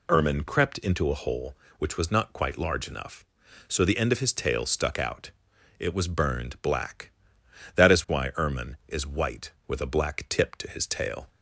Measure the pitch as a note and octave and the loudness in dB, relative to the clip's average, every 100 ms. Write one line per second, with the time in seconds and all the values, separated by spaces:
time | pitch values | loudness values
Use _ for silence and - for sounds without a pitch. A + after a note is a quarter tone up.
0 | - E2 D2+ C#2+ C#2+ - C#3 - G2+ F2 | 4 4 4 0 0 2 2 0 -2 0
1 | D2+ C2+ C2 B1 B1+ - _ _ D2+ - | 0 0 -2 -4 -6 -12 _ _ -4 -2
2 | D#2+ A2 - - C#2 - E2 C2 - G#1 | 0 0 0 -4 -4 -2 -4 -4 -6 -10
3 | G1+ - _ _ _ - - - F2+ - | -12 -16 _ _ _ -20 -6 2 4 4
4 | A#2 A#2+ C3 - - A#1+ A#1 - B1+ - | 2 2 0 0 -2 -2 -2 -2 -2 -2
5 | A#1+ - - _ _ _ _ _ F#2 F2+ | -6 -6 -16 _ _ _ _ _ -4 -2
6 | F2 E2 D2 A#1+ A#1+ - D2 C2+ - - | -2 0 0 0 -6 -6 -2 -2 -4 -12
7 | - _ _ _ _ - - - F#2 F#2 | -20 _ _ _ _ -20 -4 8 8 8
8 | - D2 C2 C#2+ D#2 C2 A#1 B1 _ D2+ | 4 -2 -2 -2 -2 -2 -8 -14 _ -8
9 | D2 D2 D2 A1 - _ - C2 C2+ D2+ | -6 -4 -4 -4 -16 _ -8 -4 0 0
10 | D2+ - - - - - - - - - | 0 -4 -2 0 0 -2 -12 -8 -6 -4
11 | - - - _ | -4 -6 -12 _